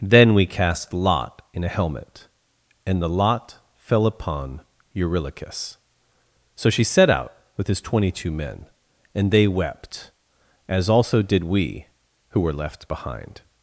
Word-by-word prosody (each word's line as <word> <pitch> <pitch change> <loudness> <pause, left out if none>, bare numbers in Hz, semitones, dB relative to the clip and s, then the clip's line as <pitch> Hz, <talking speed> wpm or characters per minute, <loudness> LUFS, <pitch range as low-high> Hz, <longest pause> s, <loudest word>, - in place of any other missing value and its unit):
Then 115 +2 +9
we 100 -3 +5
cast 85 -2 -2
lot 90 -9 -1
in 85 - -6
a - - -2
helmet, 80 -4 -5 0.6
and 95 -1 0
the 85 - -1
lot 100 +7 0 0.2
fell 110 -1 +1
upon 75 -11 -6 0.3
Eurylochus; 85 -5 -5 0.8
so 115 - +1
she 115 +1 +3
set 185 - +7
out - - +1 0.2
with 100 - -4
his 100 -2 0
twenty 100 -3 0
two 85 - -6
men, 75 -2 -8 0.5
and 100 0 0
they 105 -1 +7
wept, 95 -2 -6 0.6
as 95 0 0
also 115 0 +4
did 95 -3 +1
we 90 0 -2 0.4
who - - -1
were 80 -2 0
left 75 +1 -9
behind. - - -10
95 Hz, 145 wpm, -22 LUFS, 85-105 Hz, 0.8 s, Then